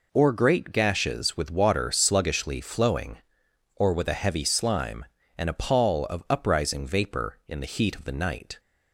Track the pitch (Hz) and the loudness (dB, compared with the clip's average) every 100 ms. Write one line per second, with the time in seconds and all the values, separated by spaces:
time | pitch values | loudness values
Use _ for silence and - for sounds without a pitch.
0 | _ - 147 110 123 180 - - 107 95 | _ 4 4 4 2 2 0 0 2 2
1 | - 58 - - 78 82 107 73 60 - | -2 -2 -4 -4 -4 2 4 2 0 0
2 | - 98 85 - - 65 - - 117 71 | 2 2 2 -2 -4 -8 -6 0 2 0
3 | - - _ _ _ _ _ _ 101 85 | -6 -14 _ _ _ _ _ _ 0 2
4 | 82 78 101 80 71 - 117 98 60 55 | -2 0 -2 -2 -2 0 0 0 -2 -8
5 | - _ _ - 82 - - 131 113 80 | -14 _ _ -6 -4 -4 0 2 4 0
6 | 65 85 - 139 107 78 73 73 67 95 | -2 -8 -4 -2 2 2 0 -4 -2 -2
7 | 104 67 55 - - 71 65 - 107 - | -2 -4 -6 -10 -12 -10 -8 0 0 0
8 | - 67 90 65 - - _ _ _ | -8 -4 -4 -6 -12 -20 _ _ _